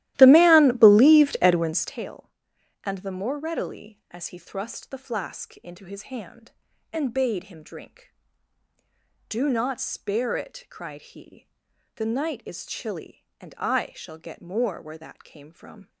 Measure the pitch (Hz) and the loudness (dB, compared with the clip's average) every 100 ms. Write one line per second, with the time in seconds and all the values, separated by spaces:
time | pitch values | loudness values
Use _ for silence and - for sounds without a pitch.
0 | _ - 262 311 349 320 285 226 214 208 | _ 6 8 10 8 6 6 6 8 8
1 | 277 311 285 - 180 175 165 160 - - | 8 6 4 2 2 2 -2 -4 -8 -10
2 | 170 - _ _ _ _ _ _ 202 196 | -12 -12 _ _ _ _ _ _ -10 -8
3 | 190 185 208 285 311 311 170 113 - _ | -8 -6 -6 -6 -6 -6 -8 -10 -18 _
4 | _ 175 - 180 - 190 226 - - 262 | _ -16 -14 -16 -12 -10 -10 -14 -14 -16
5 | - 220 160 - - - 180 175 185 202 | -8 -8 -8 -14 -18 -18 -18 -18 -16 -16
6 | - 254 185 - - _ _ _ _ 330 | -12 -12 -12 -20 -20 _ _ _ _ -6
7 | 277 240 262 190 180 165 156 160 113 _ | -4 -2 -2 -4 -8 -20 -16 -16 -18 _
8 | _ _ _ _ _ _ _ _ _ _ | _ _ _ _ _ _ _ _ _ _
9 | _ _ _ 220 285 233 262 254 - - | _ _ _ -4 -2 -2 -4 -6 -10 -10
10 | - 208 247 170 - - _ - 165 147 | -6 -4 -4 -6 -8 -16 _ -16 -16 -16
11 | - 156 - - _ _ _ _ _ _ | -18 -20 -20 -20 _ _ _ _ _ _
12 | 220 240 320 254 - 175 - - 226 180 | -6 -4 -6 -8 -12 -14 -14 -12 -8 -10
13 | - _ _ _ 180 - 214 254 - - | -12 _ _ _ -20 -10 -4 -4 -6 -14
14 | - 160 165 - 175 202 240 - 156 160 | -16 -16 -16 -16 -8 -4 -4 -6 -14 -14
15 | 143 - - 151 143 165 165 - 180 _ | -16 -20 -20 -20 -20 _ -20 -20 -20 _